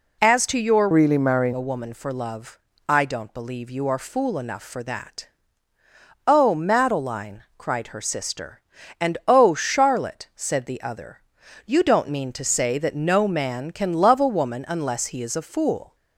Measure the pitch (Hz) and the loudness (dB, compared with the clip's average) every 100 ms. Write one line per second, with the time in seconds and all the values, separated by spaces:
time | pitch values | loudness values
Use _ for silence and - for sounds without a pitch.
0 | _ _ 220 247 - 262 220 214 208 160 | _ _ 4 4 0 -2 4 4 6 6
1 | 151 147 135 127 123 127 131 123 117 117 | 6 4 2 2 0 -2 -6 -6 -8 -10
2 | 143 127 117 110 113 - _ _ - 147 | -8 -6 -8 -10 -14 -20 _ _ 0 2
3 | 143 127 107 127 120 127 120 127 139 131 | 2 -4 -8 -12 -10 -10 -8 -4 -2 -2
4 | - 262 269 165 120 101 - 127 120 120 | -4 -4 -4 -4 -6 -10 -10 -12 -8 -10
5 | - - - _ _ _ _ _ _ _ | -10 -18 -20 _ _ _ _ _ _ _
6 | _ _ - 302 254 156 170 233 262 190 | _ _ 4 6 4 2 0 2 2 0
7 | 131 110 104 104 _ _ - 123 110 110 | -4 -8 -10 -16 _ _ -6 -6 -6 -10
8 | - 110 - - 82 - _ - - - | -8 -8 -8 -10 -12 -16 _ -20 -20 -4
9 | 170 165 - 262 226 151 - - 269 240 | -4 -2 4 6 6 4 -2 2 2 2
10 | 120 - - - - 143 123 127 123 107 | -4 -8 -20 -12 -4 -4 -4 -8 -8 -10
11 | 76 - _ _ - - - 294 359 202 | -16 -20 _ _ -20 -20 -2 0 4 2
12 | - 143 131 - 135 - 123 131 156 147 | 2 -6 -6 -8 -4 -2 0 0 -2 -2
13 | 160 190 208 165 135 123 147 - 196 165 | 0 2 2 -2 -2 -6 -10 -6 -2 4
14 | 196 254 277 196 127 120 139 170 139 120 | 6 6 4 0 -2 -4 -6 -4 -4 -4
15 | - 131 120 160 - - 302 135 - _ | -6 -8 -6 -8 -6 -2 -2 -2 -8 _
16 | _ | _